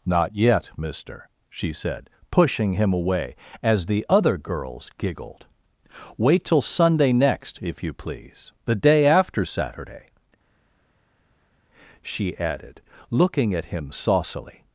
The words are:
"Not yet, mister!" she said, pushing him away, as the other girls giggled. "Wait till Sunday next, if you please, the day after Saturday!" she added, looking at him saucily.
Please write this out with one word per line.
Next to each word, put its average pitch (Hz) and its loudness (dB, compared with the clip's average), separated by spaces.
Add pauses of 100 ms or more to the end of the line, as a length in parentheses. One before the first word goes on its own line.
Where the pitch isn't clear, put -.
"Not 85 0
yet, 107 2
mister!" - -10 (180)
she - -6
said, 73 -8 (220)
pushing 120 2
him 101 2
away, 87 -2 (260)
as 110 2
the 104 -2
other 170 2
girls 71 -8
giggled. 76 -8 (720)
"Wait 147 2
till 151 4
Sunday 151 2
next, 123 0
if 87 -6
you 80 -4
please, - -12 (120)
the 117 0
day 147 4
after 156 2
Saturday!" - -8 (1900)
she - -6
added, 76 -6 (300)
looking 120 2
at 82 -4
him 76 -6
saucily. - -2 (100)